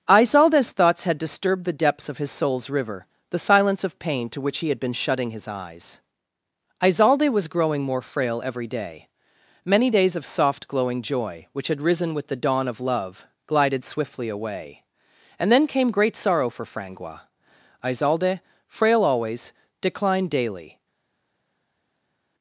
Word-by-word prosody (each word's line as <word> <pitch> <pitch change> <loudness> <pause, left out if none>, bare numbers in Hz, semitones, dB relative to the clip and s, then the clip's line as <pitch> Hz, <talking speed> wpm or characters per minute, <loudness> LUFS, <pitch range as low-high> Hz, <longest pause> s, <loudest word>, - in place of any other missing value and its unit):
Isolde's 285 - +7
thoughts 175 -2 +3
had 165 -4 0
disturbed 185 +4 -2
the 175 -4 -5
depths 150 -1 +1
of 145 - -8
his 145 -1 -5
soul's 130 -1 -3
river, 110 -10 -4 0.2
the 175 - -3
silence 200 0 +4
of 190 -4 -5
pain 130 -8 -3
to 140 - -8
which 140 0 -2
he 160 - -3
had 135 -5 -2
been 125 -1 -3
shutting 130 -1 -1
his 110 -2 -12
eyes. 90 -5 -12 0.8
Isolde 215 - +5
was 205 - 0
growing 160 -4 0
more 130 -2 -3
frail 120 -4 -3
every 125 -2 -6
day. 105 -10 -9 0.6
Many 205 +7 +4
days 190 -6 +3
of 170 -4 -5
soft, 140 +1 0
glowing 125 -2 -2
joy, 110 - -5
which 135 -1 -5
had 155 -3 -2
risen 170 0 0
with 145 0 -6
the 140 - -4
dawn 130 0 0
of 120 -2 -7
love, 120 -7 -4 0.2
glided 140 -4 +2
swiftly 140 -5 -6
away. 105 -9 -8 0.6
And 195 +7 +2
then 270 +5 +7
came 265 -3 +1
great 215 +1 +2
sorrow 175 - +1
for 115 - -10
Frangois. 95 -5 -12 0.6
Isolde, 155 +9 0 0.3
frail 225 -1 +3
always, 115 - -1 0.3
declined 190 -1 0
daily. 115 - -4
145 Hz, 155 wpm, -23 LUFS, 125-185 Hz, 0.8 s, Isolde's